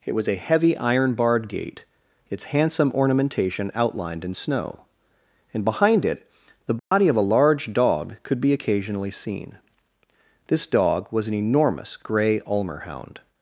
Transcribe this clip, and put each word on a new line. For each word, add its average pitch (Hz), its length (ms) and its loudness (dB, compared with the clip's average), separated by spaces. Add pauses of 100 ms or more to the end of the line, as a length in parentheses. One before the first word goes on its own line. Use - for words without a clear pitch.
It 117 100 -4
was 107 120 -2
a 104 80 0
heavy 160 420 2
iron 127 360 2
barred 117 340 0
gate, - 380 -8 (440)
its - 160 -6
handsome 151 480 2
ornamentation 135 800 0
outlined 90 500 -2
in 92 80 -4
snow, - 540 -4 (680)
and 107 100 -2
behind 175 420 2
it 76 240 -2 (380)
the 117 60 0
body 190 360 2
of 113 80 2
a 101 140 2
large 143 420 2
dog 95 500 0
could 123 160 -2
be 139 140 2
occasionally 101 580 -2
seen. - 480 -10 (880)
This 156 220 0
dog 92 420 2
was 110 160 -2
an 110 80 -4
enormous 110 640 0
grey 110 500 0
Ulmer 95 340 -4
hound. - 420 -14 (200)